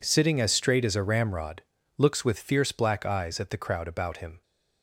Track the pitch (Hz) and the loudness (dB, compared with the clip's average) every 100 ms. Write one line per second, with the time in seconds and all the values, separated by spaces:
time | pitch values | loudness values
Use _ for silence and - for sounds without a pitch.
0 | - - 156 147 113 - - 127 117 98 | 2 4 4 2 2 2 4 2 2 0
1 | 98 110 113 87 78 85 _ _ _ - | 0 0 0 -2 -6 -10 _ _ _ 2
2 | 147 - 127 104 - 139 135 - 113 104 | 2 4 0 -2 0 0 0 0 0 0
3 | 98 98 85 82 98 104 - 90 85 85 | -2 -2 -4 -6 -6 -6 -4 -4 -4 -6
4 | 87 82 82 85 _ _ _ _ | -6 -6 -12 -14 _ _ _ _